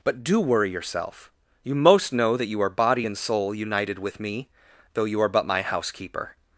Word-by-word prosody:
But 125 - -2
do 200 - +3
worry 115 - +2
yourself. 90 -2 -7 0.3
You 135 +3 -4
most 170 +6 +7
know 120 -1 +2
that 120 -2 -2
you 105 0 -4
are 100 - +2
body 115 +1 +2
and 105 -3 -5
soul 105 -2 -1
united 100 -2 -3
with 100 +1 -8
me, 105 +5 -7 0.5
though 110 - 0
you 110 0 -2
are 105 - +4
but - - +1
my - - +1
housekeeper. - - -6
110 Hz, 200 wpm, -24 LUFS, 100-125 Hz, 0.5 s, most